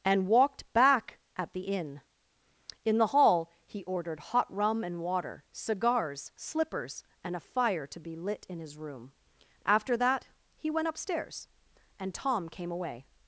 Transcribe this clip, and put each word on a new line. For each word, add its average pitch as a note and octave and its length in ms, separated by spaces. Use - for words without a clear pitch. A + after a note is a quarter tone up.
and F#3+ 240
walked A#3+ 460
back C4 460
at F3 160
the F#3 80
inn. E3 400
In A3 140
the A3+ 100
hall G#3 460
he - 180
ordered E3+ 360
hot - 340
rum G#3+ 300
and F3 180
water, E3 500
cigars, G3+ 840
slippers, F3+ 680
and F3+ 120
a E3 60
fire G3 460
to - 120
be E3 160
lit F3+ 340
in F3 100
his D3+ 180
room. C#3 340
After G#3+ 320
that B3+ 320
he D#4 160
went D#4+ 160
upstairs, - 600
and F#3+ 160
Tom G3+ 340
came F3 220
away. D#3+ 340